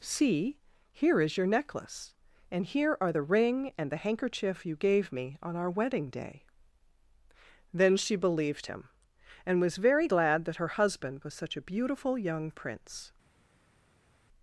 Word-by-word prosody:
See, 265 - +1 0.3
here 330 +3 +4
is 155 0 0
your 190 - +2
necklace, 230 +9 -2 0.3
and 180 +2 -2
here 290 - +1
are 185 -3 +1
the 160 -2 0
ring 235 - +2
and 155 -3 -4
the 150 - -3
handkerchief 210 - -3
you 165 -2 -4
gave 200 0 +2
me 130 +3 -7
on 170 +1 -6
our 175 +1 -2
wedding 215 - -1
day." - - -12 1.3
Then 190 +2 +6
she 210 +2 +1
believed 160 -6 0
him, - - -11 0.6
and 180 0 +2
was 175 -1 +1
very 280 - +5
glad 165 - +3
that 165 -1 -5
her 165 -1 -2
husband 160 -8 -1
was 150 - -10
such 160 +2 -7
a - - -8
beautiful 255 +6 -2
young 160 -6 -4
prince. - - -11
185 Hz, 155 wpm, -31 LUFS, 160-230 Hz, 1.3 s, Then